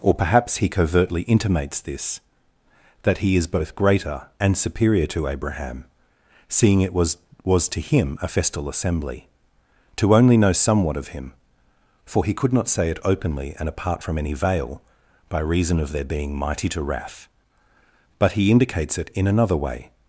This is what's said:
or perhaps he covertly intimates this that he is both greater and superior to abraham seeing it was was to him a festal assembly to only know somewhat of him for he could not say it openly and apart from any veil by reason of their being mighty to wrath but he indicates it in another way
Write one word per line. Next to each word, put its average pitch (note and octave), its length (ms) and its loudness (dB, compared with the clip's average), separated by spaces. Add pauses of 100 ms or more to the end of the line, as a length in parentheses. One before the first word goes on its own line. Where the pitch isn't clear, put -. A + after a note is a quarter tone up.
or F#2 140 4
perhaps G2 420 2
he G2 120 0
covertly F2 540 0
intimates F#2 560 0
this - 420 -10 (800)
that G2 160 0
he F#2+ 160 2
is E2+ 120 2
both D#2+ 280 -4
greater G2 520 0 (120)
and G2 180 2
superior G#2 500 2
to D2+ 200 -4
abraham C#2 580 -8 (680)
seeing G2 300 4
it F#2 120 0
was F2 240 0 (260)
was F2+ 240 2
to - 120 -6
him D#2+ 420 0
a F2+ 60 -6
festal D2 440 -4
assembly C#2+ 600 -4 (680)
to G#2+ 180 6
only B2 220 8
know G2+ 160 6
somewhat F#2 420 2
of C#2+ 140 -8
him C2 240 -12 (720)
for G2+ 180 0
he G2 100 -2
could B2+ 200 0
not B2 160 0
say E2+ 200 -2
it D#2 140 -4
openly D#2 560 -2
and D#2 80 -4
apart - 360 -6
from D#2+ 180 -4
any D2 140 -4
veil D2 500 -4 (460)
by E2 100 -4
reason E2 400 0
of D2 120 -2
their C#2+ 140 -6
being C#2+ 320 -6
mighty D2 320 -4
to D#2+ 140 -6
wrath - 460 -8 (920)
but G2+ 140 2
he G2+ 180 2
indicates A2 480 2
it D#2+ 160 -8
in F#2+ 140 0
another G2+ 280 2
way B1+ 360 -8 (160)